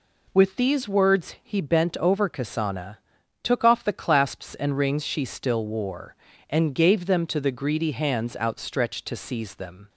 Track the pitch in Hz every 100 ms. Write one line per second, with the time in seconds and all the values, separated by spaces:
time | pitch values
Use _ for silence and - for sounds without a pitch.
0 | _ _ _ 190 196 - 254 285 233 196
1 | 190 190 - - _ 202 147 160 170 -
2 | 175 196 202 - 120 - 107 95 90 107
3 | _ _ _ _ - 247 233 233 - -
4 | - 143 139 - - - 143 139 139 147
5 | - - 127 - 131 117 107 110 101 90
6 | - _ _ _ _ 156 160 131 165 202
7 | 170 180 170 151 139 123 139 151 160 120
8 | 151 120 117 - 117 - - 143 117 -
9 | - 120 - 117 107 - 90 92 104